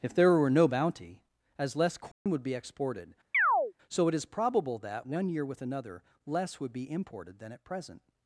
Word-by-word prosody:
If 125 - -6
there 180 0 +9
were 150 -5 +5
no 160 +5 +8
bounty, 125 - -2 0.4
as 140 -2 -3
less 170 +2 +2
corn 200 - -6
would 155 -5 -1
be 130 0 -3
exported, 130 +1 -7 0.8
so 175 -3 +2
it 165 - +1
is 155 - -1
probable 210 - 0
that, 105 +4 -9
one 170 +8 -2
year 155 -4 -2
with 135 -1 -9
another, 125 -9 -8 0.2
less 175 +5 -3
would 135 -5 -7
be 130 +2 -8
imported 100 - -8
than 110 +1 -14
at 120 - -19
present. 185 -3 -10
140 Hz, 195 wpm, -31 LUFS, 125-170 Hz, 0.8 s, there